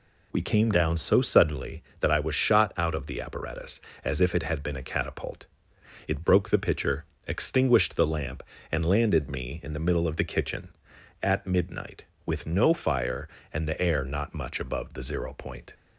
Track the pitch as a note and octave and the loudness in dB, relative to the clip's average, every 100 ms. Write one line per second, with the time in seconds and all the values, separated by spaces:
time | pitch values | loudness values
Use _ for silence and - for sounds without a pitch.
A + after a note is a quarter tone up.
0 | _ _ _ - - G#2+ A2+ F2 E2 E2 | _ _ _ -4 2 2 4 4 2 2
1 | - A2 C3 G#2 D#2+ C#2+ A#1 - _ - | 2 4 6 6 6 0 -8 -10 _ -4
2 | D2+ D2+ D2+ D2 - G#2+ G#2+ - E2+ D#2 | 0 0 0 0 4 4 4 0 -2 -2
3 | C#2 B1 A#1 - A1 - - - - - | -6 -8 -6 -8 -8 -10 -10 -10 -12 -8
4 | - D2+ F2+ F2+ - D2+ D2 C2+ C2 - | -4 2 2 2 -2 -4 -4 -6 -4 -4
5 | A#1 - - - - _ _ _ - - | -4 -6 -10 -10 -18 _ _ _ -20 -14
6 | - D2 - F#2 - F#2+ - D#2 D#2+ C#2 | -4 -2 4 4 4 0 0 -2 -2 -4
7 | - _ - E2 - C3 C3 A#2 - - | -8 _ -8 0 2 4 6 6 4 2
8 | D#2+ D#2 C2 C2 - - - D#2 D#2+ G#2 | 0 0 -4 -8 -14 -20 -4 -2 2 4
9 | A2+ E2 C2+ C2+ B1+ D2+ D2+ D2+ E2 E2+ | 4 2 0 -6 -6 -8 -6 -2 0 2
10 | E2+ D#2 E2+ - - - - _ _ - | 0 -2 -2 -2 -4 -8 -12 _ _ -20
11 | - _ G2 G2+ - F#2 F2 - - - | -20 _ -2 -2 0 0 0 -8 -10 -14
12 | - _ - D#2 - F2 C3+ E3 - C2+ | -20 _ -6 -4 -2 2 4 2 0 -2
13 | B1 B1 C#2+ - - D#2+ D#2+ - F2+ D2+ | -2 -6 -10 -18 -8 -4 -4 0 0 0
14 | C2+ C#2+ C#2+ D2+ A#1+ - B1+ C2 A#1+ C2+ | -2 -4 -6 -8 -8 -6 -4 -6 -6 -8
15 | B1+ C#2 C2 C2+ C2 B1 - - _ | -6 -4 -6 -10 -12 -12 -14 -20 _